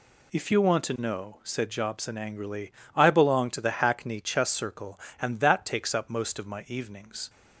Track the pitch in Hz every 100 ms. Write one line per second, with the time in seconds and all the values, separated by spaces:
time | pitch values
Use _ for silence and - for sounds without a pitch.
0 | _ _ _ 160 - 208 190 170 - 127
1 | 117 95 101 - - - 110 117 110 110
2 | - 110 107 104 101 104 101 - - -
3 | 160 160 143 131 123 - 113 - 120 120
4 | 123 107 - - 127 - 110 - 101 98
5 | - - 123 117 139 185 - 117 - 113
6 | - 117 110 - 101 101 104 123 113 101
7 | 101 - - _ _ _